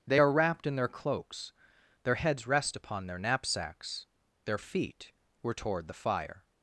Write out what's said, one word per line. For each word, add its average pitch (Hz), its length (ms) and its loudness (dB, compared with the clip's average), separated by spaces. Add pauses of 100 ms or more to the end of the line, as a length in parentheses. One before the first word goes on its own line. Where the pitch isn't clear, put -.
They 135 140 8
are 143 120 8
wrapped 160 360 2
in 143 80 0
their 127 140 2
cloaks, - 640 -4 (500)
their 123 120 2
heads 139 320 0
rest 139 300 2
upon 95 300 -8
their 90 120 -6
knapsacks, 98 880 -4 (380)
their 107 140 -2
feet - 540 -6 (300)
were 117 120 -2
toward 90 320 -4
the 78 60 -12
fire. 82 520 -4 (180)